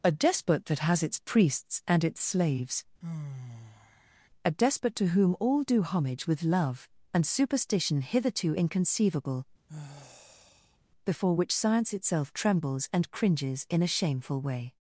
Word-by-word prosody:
A 180 - +6
despot 175 - +2
that 155 -3 -2
has 165 +2 +2
its 155 - -2
priests 185 - +2
and 175 -2 +4
its 165 - -2
slaves, 140 -9 -1 1.6
a - - +3
despot 245 - +1
to 195 -4 +1
whom 180 0 +3
all 260 +7 +2
do 245 -6 +2
homage 145 -8 -3
with 160 -4 -1
love 165 -6 -1 0.2
and 170 -4 +2
superstition 220 - +1
hitherto 220 - 0
inconceivable, 165 - 0 1.6
before 185 -1 0
which 180 0 +1
science 225 +1 +2
itself 170 -8 -2
trembles 145 -10 0
and 175 -3 0
cringes 140 -9 -1
in 170 0 +1
a 175 -2 +1
shameful 140 -7 -1
way. 125 -2 -6
175 Hz, 135 wpm, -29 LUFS, 145-200 Hz, 1.6 s, A